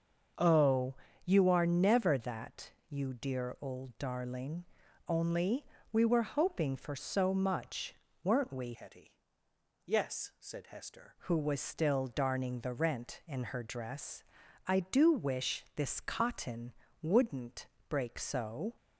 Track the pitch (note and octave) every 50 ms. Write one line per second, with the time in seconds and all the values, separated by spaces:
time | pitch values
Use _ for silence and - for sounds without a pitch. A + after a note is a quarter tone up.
0 | _ _ _ _ _ _ _ - F3 E3+ E3 D#3 D3 C#3 C3 C3 B2+ C3 B2+ -
1 | - - _ _ - - F#3+ G3 F#3 F3+ F3+ F3 F3 E3+ E3+ F3 F3+ G3 A3+ B3
2 | A3 F#3 D3 B2 - B2 A#2 A2 A#2+ C#3 _ - - - _ _ _ _ C#3+ C#3+
3 | C#3 C3 C3 A#2+ - C#3 C3 B2+ B2 B2 - _ - C3+ C3 B2+ C3 B2+ A#2 _
4 | C#3+ C3 B2+ B2+ B2 B2 B2+ B2+ B2+ C#3+ D#3+ F3 F3 - - _ _ - _ _
5 | _ - E3 E3 E3 E3+ E3+ E3+ F3 F#3+ A#3 C#4+ - - - - _ - - A3
6 | A3+ A3 A#3 A#3+ A3 - - C#4+ D#4+ F#4 - - D#3+ C3+ C3+ - - - C#3+ -
7 | - - - G3+ F#3 F#3 F#3+ F#3+ F#3+ F#3+ F#3 C3 - - - - - - - _
8 | _ _ _ _ _ F3+ A3+ C#4 C4 - C3+ C3 B2+ A#2+ A#2 - A2 F#2+ - F2+
9 | D#2+ - _ _ _ _ _ _ _ _ _ _ _ _ _ _ _ - G3+ G#3+
10 | - - - - - - _ _ - - - G#2 - - - G#2 - - - -
11 | F#2 - _ _ - - F3 D#3+ D3 D3 C#3+ C#3 - - - - E3 D3 C#3+ C3+
12 | C3 B2+ - - C3+ C3 C3 C3 C3 B2+ B2 A#2+ A2+ B2+ B2 A#2+ D#3+ E3 C#3+ A#2
13 | B2 - - - _ - D3 B2+ B2 - - B2 A#2 A2 - B2 A2+ A2+ C3 C#3+
14 | - - - - _ _ _ - - - - - _ - F#3+ F#3+ F3+ - - C4
15 | D4+ E4+ D#4+ A3 C#3+ C#3 C3 B2+ - - - - - _ _ - C#3+ - - -
16 | - - - - A3+ A#3+ - - - C3 A#2 A#2 A#2+ A#2+ - - - _ _ _
17 | - D#3 F#3 A#3+ B3+ G#3+ - C3 A#2+ A#2+ _ - - _ _ _ _ _ D#3+ C#3+
18 | B2+ A#2 _ - - - - C3 A2+ A2 A2+ B2+ E3+ A#3 - _ _ _ _